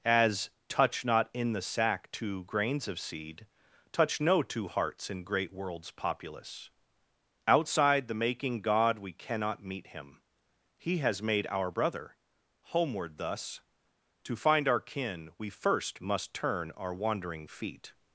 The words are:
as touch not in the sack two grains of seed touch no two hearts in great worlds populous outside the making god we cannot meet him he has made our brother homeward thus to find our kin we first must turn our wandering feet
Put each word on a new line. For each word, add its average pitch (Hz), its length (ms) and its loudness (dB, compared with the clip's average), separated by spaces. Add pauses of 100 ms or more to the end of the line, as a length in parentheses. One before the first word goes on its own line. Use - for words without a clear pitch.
as 117 460 4 (180)
touch - 380 2
not 113 280 4
in 120 200 0
the 101 80 -2
sack 110 500 -2
two 98 340 -4
grains 110 440 -2
of 87 120 -6
seed 78 460 -10 (460)
touch - 280 2
no 165 220 4
two 110 260 -4
hearts - 420 -2
in 92 140 -6
great 95 300 -2
worlds 92 400 -8
populous - 800 -6 (800)
outside 143 600 4
the 113 60 -4
making 120 480 0
god 110 380 4
we 98 140 -8
cannot 107 500 -4
meet 95 240 -8
him 71 340 -16 (560)
he 175 220 -2
has 113 220 2
made 107 260 2
our 95 240 -2
brother 113 460 -2 (460)
homeward 101 560 -2
thus 87 440 -6 (640)
to 123 120 -4
find 151 320 4
our 120 120 4
kin 90 560 -6
we 107 140 -6
first - 500 -2
must 98 320 -2
turn 90 460 -2
our 92 160 -4
wandering 90 540 -4
feet - 460 -10 (220)